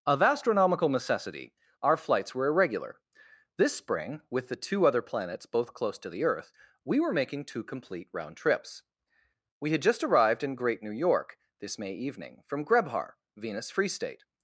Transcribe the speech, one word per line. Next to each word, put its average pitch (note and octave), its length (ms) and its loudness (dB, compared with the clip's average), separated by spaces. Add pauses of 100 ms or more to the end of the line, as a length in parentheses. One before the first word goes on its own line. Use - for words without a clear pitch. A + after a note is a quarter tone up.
Of C#3+ 160 4
astronomical G3 640 4
necessity, G2 640 -2 (300)
our D3 120 4
flights A2+ 380 0
were C3 140 0
irregular. D3 540 0 (580)
This C4+ 180 2
spring, G2+ 440 -4 (100)
with B2 180 -4
the B2+ 60 -4
two G3 320 0
other B2 160 2
planets F#2 420 -6
both A#2+ 300 -2
close G#2+ 240 -4
to G2 100 -10
the F#2 140 -6
earth, A2 280 -2 (320)
we G3+ 160 0
were D#4+ 140 0
making C#3+ 320 -2
two - 180 -8
complete G#2 480 -10
round D#2+ 240 -8
trips. - 460 0 (760)
We D3+ 100 -4
had D#3 140 0
just A3+ 200 2
arrived A#2+ 400 4
in C3+ 120 -4
Great A#2+ 260 -2
New G#2+ 100 -8
York, B2 460 0 (220)
this - 180 -10
May G2 160 -8
evening, F#2+ 540 -10
from D3 180 -4
Grebhar, D3+ 460 0 (240)
Venus G#2+ 340 -8
Free G3 220 0
State. - 340 -8 (200)